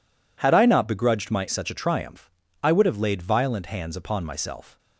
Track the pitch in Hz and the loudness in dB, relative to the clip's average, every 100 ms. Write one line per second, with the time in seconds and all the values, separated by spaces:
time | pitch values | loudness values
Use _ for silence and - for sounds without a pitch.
0 | _ _ _ - 135 170 240 156 107 104 | _ _ _ -2 4 6 6 4 2 0
1 | 120 110 - 104 95 - - - - 147 | 0 0 -2 -4 -2 -6 -6 -6 -4 -4
2 | 62 - _ _ _ _ 156 170 208 104 | -6 -14 _ _ _ _ 2 4 2 2
3 | 107 98 87 113 135 110 90 107 82 82 | -2 -2 0 0 0 -4 -6 -6 -6 -8
4 | - 104 80 69 - 64 - _ _ | -6 -6 -4 -8 -8 -10 -16 _ _